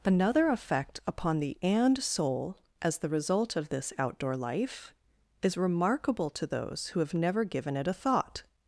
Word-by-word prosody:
Another 200 - +5
effect 210 - -1
upon 160 -3 -1
the 145 -2 -3
and 240 +8 +4
soul 160 - 0 0.2
as 165 -1 0
the 165 - -3
result 185 +8 +1
of 155 -2 -2
this 135 -2 -4
outdoor 130 0 -2
life 200 - -4 0.5
is 190 -2 +2
remarkable 185 - +1
to 160 - -4
those - - -4
who 175 - -1
have 160 +2 -2
never 180 +6 +2
given 155 -8 -3
it 140 +5 -1
a - - +2
thought. 255 +7 0
175 Hz, 165 wpm, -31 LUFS, 150-215 Hz, 0.5 s, Another